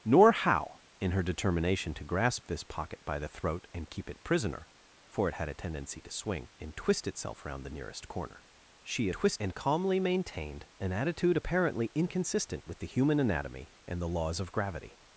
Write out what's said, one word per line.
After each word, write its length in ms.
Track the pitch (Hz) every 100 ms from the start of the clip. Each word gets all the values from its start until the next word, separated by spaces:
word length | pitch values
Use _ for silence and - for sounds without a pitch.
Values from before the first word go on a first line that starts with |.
Nor 280 | 110 147 220
how, 500 | 220 - 90 - - - -
in 120 | 95
her 100 | 92
determination 720 | 90 87 101 85 85 95 85
to 100 | 76
grasp 440 | 73 87 120 - -
this 160 | 82
pocket 420 | - - 76 -
by 140 | - 76
the 80 | 76
throat 400 | - 87 85 -
and 180 | 90 78
keep 200 | - -
it 140 | 73
prisoner 440 | - 170 104 65 - - - -
(for 220 | - - 92
it 80 |
had 120 | - 76
a 60 |
tendency 480 | 69 92 78 69 78
to 80 | -
swing, 400 | - 110 85 60 -
and 160 | 78
twist 300 | - - 202
itself 400 | 101 - - -
round 180 | 76 69
the 120 | 67
nearest 320 | 73 58 - -
corner), 360 | 92 80 - - - - -
she 280 | - - 101
twist 300 | 85 202 -
and 120 | 98
calmly 460 | - 139 156 190 190
maintained, 680 | 180 185 180 - 76 73 - -
an 140 | 95
attitude 420 | 92 147 170 175 165
apparently 560 | - 180 170 - 117
inconsistent 720 | 151 175 180 175 214 - 76 -
with 140 | -
the 60 | 85
human 340 | 123 139 147
anatomy 540 | 127 78 69 64 69 - -
and 160 | 87
the 60 | 85
laws 320 | 85 80 82
of 140 | 90
gravity. 460 | - 98 80 - - -